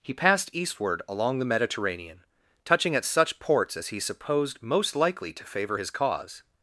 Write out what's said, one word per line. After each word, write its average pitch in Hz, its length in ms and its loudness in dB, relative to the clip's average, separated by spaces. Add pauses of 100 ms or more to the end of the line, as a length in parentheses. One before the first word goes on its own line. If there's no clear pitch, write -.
He - 120 -8
passed 190 400 4
eastward 104 540 -2
along 113 320 0
the 127 60 0
Mediterranean, 101 760 -2 (440)
touching 170 300 2
at 123 100 2
such - 340 2
ports 123 380 2
as 85 120 -8
he 104 100 -6
supposed 143 640 -2
most 156 340 0
likely 151 380 0
to - 100 -16
favor 101 340 -4
his 95 160 -4
cause. - 520 -4 (200)